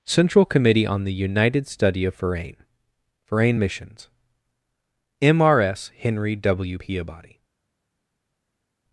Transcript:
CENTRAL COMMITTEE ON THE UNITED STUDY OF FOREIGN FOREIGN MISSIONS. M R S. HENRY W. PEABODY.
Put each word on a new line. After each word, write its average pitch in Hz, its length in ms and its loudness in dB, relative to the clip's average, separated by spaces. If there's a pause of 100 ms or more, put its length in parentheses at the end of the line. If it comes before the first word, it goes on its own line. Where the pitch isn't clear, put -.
CENTRAL 180 400 4
COMMITTEE 113 400 2
ON 98 180 -4
THE 98 100 -4
UNITED 107 540 0
STUDY 92 380 0
OF 92 100 -2
FOREIGN 87 420 -6 (680)
FOREIGN 113 340 0
MISSIONS. 98 520 -6 (1080)
M 156 220 4
R 151 180 4
S. 98 360 -4
HENRY 107 400 -4
W. 92 420 -2
PEABODY. 82 640 -12 (1500)